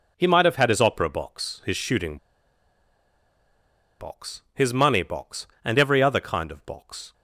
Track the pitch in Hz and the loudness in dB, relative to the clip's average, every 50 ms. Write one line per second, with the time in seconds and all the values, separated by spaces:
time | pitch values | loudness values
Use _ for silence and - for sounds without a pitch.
0 | _ _ _ _ 170 185 175 175 175 170 - - 127 120 107 98 120 104 - - | _ _ _ _ 2 4 4 6 4 4 4 2 2 2 4 4 4 2 2 0
1 | 87 78 71 80 71 - _ - - - - - - - 92 - - - 131 101 | -4 -2 -2 -6 -8 -8 _ -12 -12 -12 -12 -10 -8 -6 -6 -6 -4 -2 -2 -2
2 | 87 80 76 73 _ _ _ _ _ _ _ _ _ _ _ _ _ _ _ _ | -2 -6 -10 -12 _ _ _ _ _ _ _ _ _ _ _ _ _ _ _ _
3 | _ _ _ _ _ _ _ _ _ _ _ _ _ _ _ _ _ _ _ _ | _ _ _ _ _ _ _ _ _ _ _ _ _ _ _ _ _ _ _ _
4 | - 73 - _ - - - - _ _ _ - 139 123 120 131 139 147 120 95 | -16 -16 -16 _ -16 -16 -16 -16 _ _ _ 0 0 0 2 2 2 2 2 0
5 | 85 - 85 69 - _ - - - _ _ _ _ 120 131 143 143 135 139 135 | -2 -2 -8 -10 -10 _ -16 -16 -16 _ _ _ _ -2 2 2 2 4 4 2
6 | 135 143 123 98 - - - 87 80 76 71 71 _ - - - _ _ - - | 4 2 2 0 -4 -2 -4 -4 -4 -6 -12 -16 _ -16 -16 -16 _ _ -18 -18
7 | - - _ _ | -18 -18 _ _